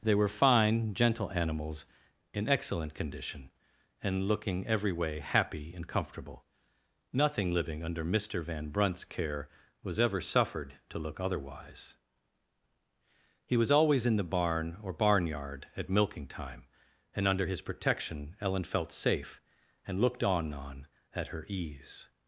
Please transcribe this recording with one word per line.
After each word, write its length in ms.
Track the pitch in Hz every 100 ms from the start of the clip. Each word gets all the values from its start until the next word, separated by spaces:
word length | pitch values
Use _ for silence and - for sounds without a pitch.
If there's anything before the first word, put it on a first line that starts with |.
They 120 | 110
were 120 | 104 101
fine, 640 | - 139 120 107 113 110
gentle 360 | 95 120 110 101
animals, 540 | 90 82 78 78 76 - _ _ _ _
in 160 | 101 113
excellent 460 | 139 - 87 78
condition, 560 | - 76 69 - - 67 _ _ _ _ _
and 260 | 101 95 95
looking 380 | 104 - 90
every 260 | 110 110 101
way 280 | 85 80 78
happy 540 | 73 117 98 78 78
and 120 | 85 85
comfortable; 560 | 101 82 - 69 62 _ _ _ _ _ _ _
nothing 400 | 127 147 127 92
living 300 | 87 82 78
under 200 | 82 82
Mister 380 | 82 95 - 92
Van 280 | 80 78 76
Brunt's 360 | 78 101 87
care 420 | - - 80 73 71 _ _ _
was 160 | 98 87
ever 200 | 117 95
suffered 600 | - 127 113 - 73 - _
to 80 | 85
look 220 | 78 -
otherwise. 800 | 92 85 69 69 67 - - - _ _ _ _ _ _ _ _ _ _ _ _ _ _
He 120 | _ 120
was 140 | 117
always 360 | 143 156 139 117
in 80 |
the 160 | 107 87
barn 460 | 90 85 82 82 87
or 100 | 98
barnyard 760 | 85 104 101 85 76 71 69 - -
at 100 | 90
milking 380 | 98 104 -
time, 380 | 69 - 67 62 - _ _ _ _
and 120 | - 98
under 180 | 95
his 160 | 90 92
protection 760 | - 90 139 123 - 76 73 -
Ellen 220 | 98 95
felt 320 | 90 95 82
safe, 480 | - 127 92 - - _ _ _ _
and 160 | - 95
looked 220 | 123 123
on 320 | 110 90 78
on 320 | 71 69 67 69 _ _
at 160 | 90 82
her 160 | 80 76
ease. 580 | 95 80 71 - - - _